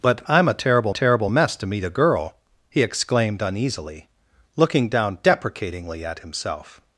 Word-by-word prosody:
"But 125 -1 +2
I'm 170 +4 +5
a - - +3
terrible 120 -6 +2
terrible 120 0 +2
mess 115 - +2
to 105 - -8
meet 100 -1 -5
a 90 - -4
girl!" - - +1 0.3
he - - +1
exclaimed 110 -4 0
uneasily, 95 - -5 0.5
looking 155 -6 +3
down 105 -5 -1
deprecatingly 85 -2 -1
at 80 0 -8
himself. 80 -2 -8
105 Hz, 155 wpm, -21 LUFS, 90-125 Hz, 0.5 s, I'm